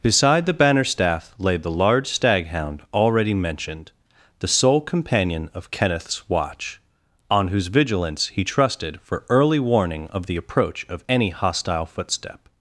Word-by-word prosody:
Beside 140 - +5
the 185 - +3
banner 140 -4 +5
staff 85 -8 -1
lay 95 -2 0
the 85 0 -7
large 105 +11 +2
staghound 80 -5 0
already 110 0 +2
mentioned, 80 -3 -6 0.5
the - - -5
sole 135 +4 +5
companion 90 - -2
of - - -13
Kenneth's 85 -4 -3
watch, - - -4 0.5
on 100 -2 +2
whose 100 -1 -2
vigilance 90 - +1
he - - -3
trusted - - -1
for - - -7
early 145 +5 +4
warning 95 - 0
of 95 0 -7
the 90 -1 -4
approach 85 - -2
of - - -11
any 120 -6 +2
hostile 80 0 -2
footstep. 80 - -7
95 Hz, 150 wpm, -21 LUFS, 85-125 Hz, 0.5 s, Beside